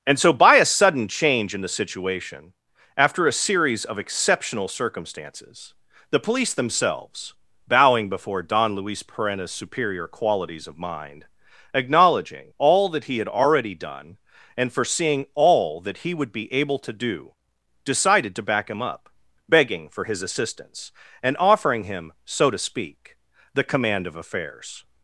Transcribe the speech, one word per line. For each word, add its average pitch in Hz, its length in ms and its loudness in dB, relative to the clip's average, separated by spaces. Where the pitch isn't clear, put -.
And 143 140 4
so, 170 140 6
by 190 220 8
a 214 100 6
sudden 147 420 2
change 120 460 -2
in 101 80 -8
the 92 60 -8
situation, 92 840 -6
after 151 300 4
a 127 60 2
series 156 520 0
of 104 140 -8
exceptional - 680 -2
circumstances, - 1040 -10
the 143 100 2
police 240 340 -2
themselves, - 800 -6
bowing 123 420 6
before 98 320 -6
Don 107 340 0
Luis 98 280 -10
Perenna's 101 480 -6
superior 98 560 -8
qualities 87 600 -4
of 76 120 -18
mind, 76 460 -12
acknowledging 131 760 2
all 180 320 4
that 156 160 -6
he 127 120 -4
had 101 100 -2
already 127 480 0
done 76 420 -14
and 123 160 -2
foreseeing 139 540 -2
all 117 460 4
that 95 160 -8
he 175 160 -6
would 143 180 -6
be 110 200 -8
able 139 280 -2
to 117 140 -12
do, 101 380 -6
decided 139 520 2
to 110 60 -4
back 104 280 -2
him 107 120 -8
up, - 280 -10
begging 113 420 2
for 95 160 -6
his 98 160 -4
assistance, - 680 -8
and 131 160 0
offering 180 460 4
him, 90 280 -10
so - 260 2
to 98 80 -2
speak, - 580 -10
the 135 100 2
command 104 440 0
of 78 80 -10
affairs. 82 680 -10